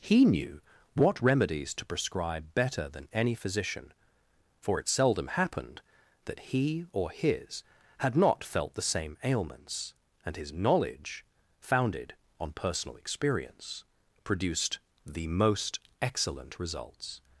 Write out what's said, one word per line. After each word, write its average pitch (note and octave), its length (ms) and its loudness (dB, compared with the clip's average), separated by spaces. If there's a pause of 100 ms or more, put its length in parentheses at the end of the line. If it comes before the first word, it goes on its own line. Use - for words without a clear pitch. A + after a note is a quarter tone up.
He A#3+ 240 8
knew D#2+ 360 2 (340)
what F3 260 4
remedies G2 540 4
to - 100 -10
prescribe E2 680 -6
better B2 360 0
than C#2 240 -14
any A#2 220 2
physician, - 580 -6 (640)
for F#2 200 -2
it - 100 -4
seldom G#2 380 2
happened C2 540 -4 (440)
that - 140 -8
he D#3 520 -2
or F2+ 200 -2
his - 520 -2 (360)
had B2+ 160 0
not E3+ 280 4
felt - 300 -4
the - 80 -6
same D#2 420 -2
ailments, G#2+ 680 -4 (320)
and D#2+ 100 -4
his D2+ 160 -10
knowledge, G2 720 0 (360)
founded G#2 560 0 (240)
on D#2 120 -6
personal E2 460 -6
experience, - 840 -6 (400)
produced F2+ 560 -2 (260)
the E2 220 -8
most G#2 520 2 (220)
excellent C#2+ 580 -4
results. D#2+ 640 -10 (180)